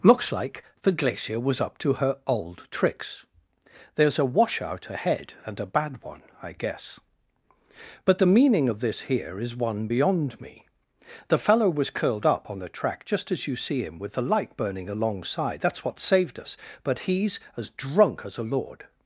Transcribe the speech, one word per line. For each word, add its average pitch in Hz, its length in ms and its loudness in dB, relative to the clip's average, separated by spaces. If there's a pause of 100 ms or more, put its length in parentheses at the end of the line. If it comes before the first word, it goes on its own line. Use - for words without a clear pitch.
Looks 226 280 8
like 107 320 -6 (180)
the 196 100 2
Glacier 120 480 -2
was 127 220 0
up - 160 -2
to 139 160 0
her 135 320 0
old 90 460 -2
tricks. - 560 -4 (680)
There's 151 240 4
a 147 80 4
washout 123 640 -2
ahead, - 460 -4 (100)
and 104 140 -8
a 98 160 -8
bad 147 260 0
one, - 220 -14 (180)
I 90 120 -10
guess. - 460 -8 (1040)
But 185 140 4
the 185 160 6
meaning 220 340 6
of 107 140 0
this 113 320 -2
here 95 300 -2
is 117 160 -6
one 110 320 -2
beyond 143 520 2
me. - 280 -18 (640)
The 151 100 4
fellow 214 320 4
was 147 180 0
curled 123 380 0
up - 240 0
on 101 80 -6
the 92 100 -8
track - 380 -6
just - 260 -4
as - 140 -4
you 131 100 -4
see 127 300 -4
him 82 120 -10
with 101 140 -8
the 120 100 -2
light 185 320 -2
burning 95 360 -4
alongside, 107 720 -4
that's - 200 -2
what - 160 -6
saved 190 400 0
us, - 200 -14 (240)
but 135 260 -2
he's 190 320 0 (160)
as 110 140 -8
drunk 143 560 2
as - 100 -10
a 117 60 -6
lord." 120 440 -4 (180)